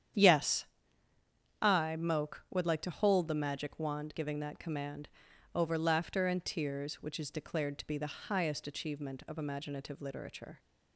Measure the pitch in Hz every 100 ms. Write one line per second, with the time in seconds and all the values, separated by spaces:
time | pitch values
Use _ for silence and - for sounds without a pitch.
0 | _ - 196 151 - - - _ _ _
1 | _ _ _ _ _ _ 214 185 160 160
2 | 165 160 151 - _ 185 170 160 180 -
3 | 208 190 160 151 147 139 147 - 156 147
4 | 151 - 151 147 147 - - 147 143 147
5 | 147 - - - - 175 160 160 165 160
6 | 170 196 185 180 - - 143 139 143 -
7 | 170 - 147 156 - 165 143 143 - 151
8 | 147 - - 196 165 147 - - 156 147
9 | 139 135 - 156 147 143 143 139 - 143
10 | 139 135 - - - - _ _ _